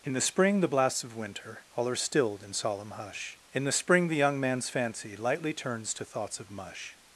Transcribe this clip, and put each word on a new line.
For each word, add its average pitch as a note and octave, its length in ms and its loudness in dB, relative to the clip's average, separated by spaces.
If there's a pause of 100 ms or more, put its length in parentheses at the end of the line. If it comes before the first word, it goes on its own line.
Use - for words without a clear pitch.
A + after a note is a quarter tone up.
"In C3+ 100 -4
the B2+ 80 0
spring G3 400 4
the E3+ 60 4
blasts C3 360 2
of A#2 120 -12
winter A2 500 -10 (120)
all A#2+ 100 2
are B2 80 0
stilled A2 460 2
in G2+ 120 -12
solemn G#2+ 380 -4
hush. G2+ 480 -10 (140)
In C3+ 120 0
the C#3 60 2
spring F3+ 360 4
the D#3+ 80 0
young C#3+ 240 4
man's C3 300 0
fancy A2+ 460 -4
lightly B2+ 380 -2
turns A2+ 400 -6
to - 120 -6
thoughts - 340 -6
of F#2 100 -12
mush. F#2+ 480 -12 (180)